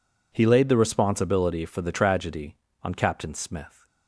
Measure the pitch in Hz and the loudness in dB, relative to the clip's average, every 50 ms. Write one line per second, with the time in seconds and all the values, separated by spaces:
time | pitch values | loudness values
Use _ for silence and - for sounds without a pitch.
0 | _ _ _ _ _ _ _ - 110 110 120 127 139 135 131 113 110 110 - - | _ _ _ _ _ _ _ 2 4 6 6 4 4 4 4 2 2 2 2 0
1 | 107 101 101 - 95 87 98 95 90 87 85 82 82 - - 98 87 87 82 - | 0 0 0 -2 -2 0 0 0 0 0 -2 -4 -8 -6 -8 -6 -6 -6 -2 0
2 | 107 98 95 90 - 85 76 80 73 76 - _ _ _ _ _ - 95 - - | 2 2 2 0 -4 -6 -8 -10 -12 -12 -16 _ _ _ _ _ -8 -8 -4 0
3 | - 107 - - - 80 71 - - - - 76 - - _ _ _ _ _ _ | -2 -2 -2 -4 -10 -12 -10 -12 -12 -10 -12 -12 -12 -14 _ _ _ _ _ _
4 | _ | _